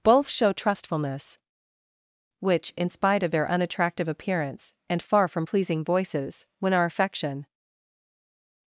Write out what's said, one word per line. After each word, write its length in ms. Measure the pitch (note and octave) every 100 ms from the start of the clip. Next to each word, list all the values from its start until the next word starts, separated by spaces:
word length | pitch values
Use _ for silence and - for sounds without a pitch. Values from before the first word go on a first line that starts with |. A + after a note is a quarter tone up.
Both 260 | A3 B3+ C#4+
show 220 | - G#3+
trustfulness, 840 | F#3 G#3+ G3 - D#3 C#3+ C3+ - - _ _ _ _ _ _ _ _ _ _
which, 340 | F#3+ E3+ -
in 140 | - F3
spite 320 | - G3 G3+
of 80 | F3
their 180 | D#3+ D3+
unattractive 600 | F3+ F3 - E3+ - D#3+
appearance 680 | D#3 - F3+ C#3 E3+ - _ _
and 100 | F3
far 280 | - G#3 F3+
from 180 | E3+
pleasing 400 | D#3+ G3 F#3 D#3+
voices, 640 | D#3 F3+ F#3+ D3 C3+ - - _
win 120 | F#3+
our 120 | F#3
affection." 640 | E3+ - G3 - D3+ C#3 C#3+ _ _ _ _ _ _ _ _ _ _ _ _